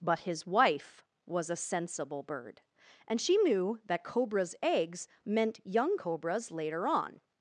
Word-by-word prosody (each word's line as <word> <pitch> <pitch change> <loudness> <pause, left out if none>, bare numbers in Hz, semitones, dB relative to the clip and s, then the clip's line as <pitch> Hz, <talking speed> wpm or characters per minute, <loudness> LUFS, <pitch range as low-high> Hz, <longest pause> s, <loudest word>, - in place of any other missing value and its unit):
But 170 -1 +2
his 170 -3 -5
wife 185 - +3 0.2
was 170 0 -3
a 170 - -1
sensible 165 -5 -4
bird, - - -10 0.5
and 225 +1 0
she 360 - +5
knew 225 - +3
that 175 -3 -1
cobra's 215 -7 0
eggs 180 - +1 0.2
meant 220 +1 +1
young 235 - +2
cobras 170 - -3
later 160 +1 -3
on. - - 0
180 Hz, 145 wpm, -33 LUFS, 165-225 Hz, 0.5 s, she